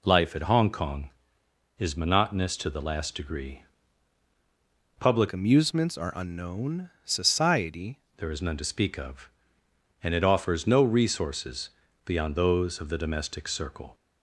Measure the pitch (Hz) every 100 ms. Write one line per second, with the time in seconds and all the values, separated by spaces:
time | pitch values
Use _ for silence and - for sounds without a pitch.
0 | 95 90 82 80 82 120 107 - 76 71
1 | 71 _ _ _ _ _ _ _ 92 76
2 | 82 98 110 98 92 - 82 73 76 78
3 | - - 73 76 67 - _ _ _ _
4 | _ _ _ _ _ _ _ _ _ _
5 | 127 113 104 92 101 143 156 160 165 -
6 | 87 - 90 87 87 92 135 170 180 _
7 | - - 95 - 165 160 82 85 98 135
8 | _ _ 82 78 87 73 76 - 98 -
9 | 67 67 - _ _ _ _ _ _ _
10 | 85 85 95 95 - 82 110 131 131 117
11 | 113 - 78 69 - 73 - _ _ _
12 | - 85 78 73 90 90 90 - 76 80
13 | 80 78 - - - - 76 - 60 _
14 | _ _